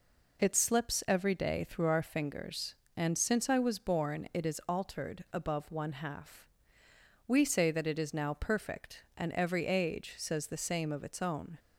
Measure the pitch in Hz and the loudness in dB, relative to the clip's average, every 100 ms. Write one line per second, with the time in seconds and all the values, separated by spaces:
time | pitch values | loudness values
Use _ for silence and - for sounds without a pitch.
0 | _ _ _ _ 196 - - 233 233 - | _ _ _ _ 2 4 4 2 2 -2
1 | - 190 196 185 156 - 170 - 165 160 | 2 2 2 2 0 0 -2 0 2 2
2 | - 160 147 - - - - - _ - | 0 -2 -2 -4 -8 -8 -8 -10 _ -2
3 | 165 165 - 240 - 262 240 214 - 170 | 0 0 2 2 4 2 2 -2 0 0
4 | 147 151 - 175 160 151 - 180 190 - | 0 -4 -4 -2 -2 -4 -2 -2 -2 -6
5 | 135 - - 180 160 147 - 160 151 135 | -8 -10 -8 -6 -2 -4 -4 -6 -4 -4
6 | 147 143 151 - - _ _ _ - - | -8 -8 -14 -20 -20 _ _ _ -20 -20
7 | - _ - 262 285 - 165 156 156 151 | -20 _ 2 4 6 6 4 4 0 0
8 | 151 156 147 151 - 214 - - - - | -2 0 -2 -2 0 0 0 -10 -10 -20
9 | - - 165 - 175 180 - 190 165 - | -20 -4 -2 0 0 2 2 2 2 -2
10 | - - - 156 - 160 - 170 156 147 | -8 -10 -2 -2 -2 -6 -2 0 0 -2
11 | - - 180 151 85 160 _ | -6 -4 -2 -2 -6 -14 _